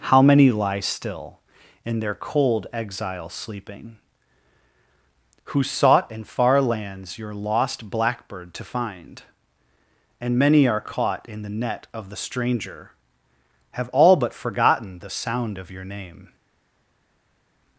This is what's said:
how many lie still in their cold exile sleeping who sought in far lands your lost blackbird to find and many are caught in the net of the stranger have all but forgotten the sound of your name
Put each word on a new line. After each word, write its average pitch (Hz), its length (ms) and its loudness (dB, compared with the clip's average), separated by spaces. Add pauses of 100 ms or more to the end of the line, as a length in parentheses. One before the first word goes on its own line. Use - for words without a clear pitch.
how 131 160 8
many 143 300 8
lie 101 280 -2
still 92 580 -8 (480)
in 117 140 -2
their 107 160 -2
cold 120 580 0
exile 95 560 -6
sleeping 104 680 -12 (1500)
who - 160 0
sought 143 500 4
in 110 120 -10
far 131 360 2
lands 104 600 -4
your 107 160 -8
lost 107 540 -2
blackbird 110 680 -4
to - 80 -10
find 92 640 -8 (1000)
and 123 160 0
many 143 300 6
are 107 140 0
caught - 460 -4
in 107 140 -10
the 101 80 -8
net 110 440 -6
of 95 160 -10
the 104 60 -12
stranger 107 760 -6 (800)
have 123 180 -6
all 165 260 6
but 123 180 -2
forgotten 110 680 0
the 95 100 -14
sound 117 480 -4
of 90 120 -12
your 92 160 -10
name 92 440 -12 (1500)